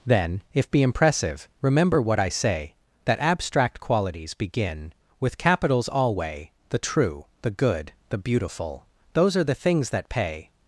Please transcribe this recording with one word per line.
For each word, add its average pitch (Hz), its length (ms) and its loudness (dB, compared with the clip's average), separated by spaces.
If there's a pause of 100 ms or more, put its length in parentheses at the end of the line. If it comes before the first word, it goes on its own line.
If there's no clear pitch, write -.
"Then, 95 380 2 (100)
if - 200 0
be 147 100 4
impressive, 127 640 0 (140)
Remember 156 400 4
what 110 180 0
I 98 80 0
say, 85 460 -2 (320)
That 113 140 0
abstract 151 640 -2
qualities 90 520 -2
begin 82 640 -4 (260)
With 127 160 -2
capitals 143 540 2
alway: 87 640 -2 (180)
The - 80 -2
True, 82 480 0 (160)
the 120 80 -2
Good, 95 420 -2 (160)
the - 80 -4
Beautiful 92 680 -4 (260)
Those 180 240 4
are 180 80 2
the 135 100 0
things 165 360 0
that 98 200 -4
pay! 80 420 -4 (160)